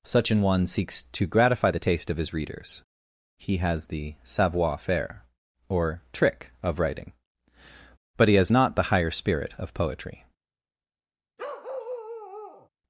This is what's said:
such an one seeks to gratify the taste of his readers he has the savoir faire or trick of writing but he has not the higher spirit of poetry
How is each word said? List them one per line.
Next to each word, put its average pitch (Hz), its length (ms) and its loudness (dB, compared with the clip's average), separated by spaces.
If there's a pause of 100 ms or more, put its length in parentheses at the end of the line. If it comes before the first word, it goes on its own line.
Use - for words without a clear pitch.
such - 280 2
an 107 100 4
one 95 240 4
seeks - 380 -2
to - 240 -4
gratify 117 420 4
the 85 180 -2
taste 87 240 0
of 78 100 -4
his 78 140 -4
readers - 520 -8 (520)
he 98 200 -2
has 85 300 0
the 76 360 -8
savoir 85 540 0
faire - 480 -4 (420)
or 85 360 -2 (100)
trick - 400 0 (100)
of 85 160 -2
writing 76 360 -4 (1000)
but 110 120 6
he 104 60 6
has 98 180 6
not 127 240 4
the - 180 0
higher 87 160 2
spirit - 480 -2
of - 160 -10
poetry - 540 -6 (2750)